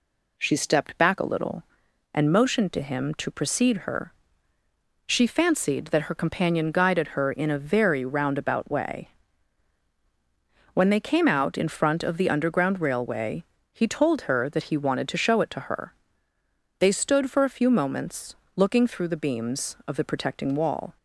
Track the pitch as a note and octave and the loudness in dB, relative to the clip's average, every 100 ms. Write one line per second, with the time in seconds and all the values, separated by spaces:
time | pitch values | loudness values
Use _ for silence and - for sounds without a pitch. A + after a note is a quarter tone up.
0 | _ _ _ _ - D3 - D3 - - | _ _ _ _ -2 -2 2 0 0 0
1 | E3+ F#3+ - - - - - _ _ _ | 2 2 -4 -4 -4 -8 -14 _ _ _
2 | _ D3 D3 F#3 C4 - F#3+ - C#3+ B2+ | _ 0 4 4 2 0 -2 -4 -4 -4
3 | C#3+ D#3 - - C#3+ - B3 G3+ - - | -4 -6 -8 -4 -4 2 2 0 -4 -6
4 | - _ _ _ _ _ _ _ _ _ | -8 _ _ _ _ _ _ _ _ _
5 | - - A#3+ - F4 D#4 - C3+ D3+ D#3 | -4 0 2 2 2 2 0 -4 0 -2
6 | D3+ E3 E3 - F3 E3+ D#3+ E3 F#3 E3+ | 0 -4 -4 0 0 2 0 2 2 2
7 | D3 - C#3 - D#3 C#3+ C#3+ G#3 G#3 C#3 | -2 -2 -2 -2 -2 -2 0 2 4 2
8 | B2+ C#3+ C#3+ C#3+ C3+ B2+ - C#3+ - - | -2 0 0 0 -2 -2 -2 -4 -4 -8
9 | - _ _ _ _ _ _ _ _ _ | -12 _ _ _ _ _ _ _ _ _
10 | _ _ _ _ _ _ _ - F#3+ G#3 | _ _ _ _ _ _ _ 2 4 2
11 | - D#4+ D#4+ C#3+ C#3+ - E3 - D#3 E3 | 2 4 4 4 0 -2 -4 2 2 2
12 | - E3+ F#3 D3 E3 E3+ F#3 F#3+ D#3 B2 | -2 0 0 2 0 2 0 0 0 -2
13 | B2 A2 A2 E3 - _ _ _ A3+ - | -2 -4 -4 -6 -12 _ _ _ -4 2
14 | D#4 E4 - B2+ C3 D#3 - D3+ C#3+ B2+ | 2 2 0 0 0 -4 -4 -2 0 -2
15 | C3 - - A3+ E3 - - - - _ | -4 -2 2 2 0 -4 -8 -8 -8 _
16 | _ _ _ _ _ _ _ _ F#3+ G3+ | _ _ _ _ _ _ _ _ 2 2
17 | - C#4 C4+ C#4 C4+ - B3 A3+ C#3 C3+ | 2 0 2 0 0 2 2 4 2 -4
18 | D#3+ - - - _ - G3 A#3+ A#3+ - | -6 -10 -14 -20 _ 0 2 4 2 0
19 | F3 D#3+ D3 A#2 A#2 C3 - - - D3 | -4 -2 -2 -2 -2 -4 -6 -10 -6 -4
20 | D3 C#3+ C#3 - C#3+ C#3 D#3+ - - _ | -2 -2 -4 -4 -4 0 0 -2 -8 _